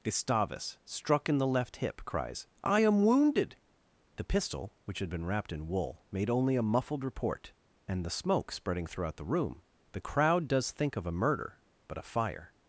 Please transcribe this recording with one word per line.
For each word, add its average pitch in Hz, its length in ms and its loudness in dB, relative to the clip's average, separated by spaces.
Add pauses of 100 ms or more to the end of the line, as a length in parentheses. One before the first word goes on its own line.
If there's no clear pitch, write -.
Gustavus, - 800 0
struck - 460 0
in 147 80 4
the 135 100 2
left 131 300 0
hip, - 280 -4
cries, 62 420 -4 (160)
"I 208 180 2
am 214 240 6
wounded!" 269 540 4 (580)
The - 80 -4
pistol, - 640 -2
which 101 140 -8
had 92 100 -2
been 85 160 -4
wrapped 101 260 -2
in 78 160 -6
wool, 87 440 -4
made 101 180 0
only 131 260 2
a 120 60 2
muffled 127 420 0
report, - 500 -4 (340)
and 92 180 -2
the 85 40 -6
smoke - 420 -2
spreading 87 340 -4
throughout 82 320 -6
the 76 60 -10
room, 98 400 -2 (280)
the 98 80 -8
crowd 156 480 2
does 131 240 0
think 147 240 -2
of 85 100 -4
a 85 60 0
murder, 104 500 -2 (260)
but 76 100 -10
a - 40 -8
fire. 95 520 -6 (140)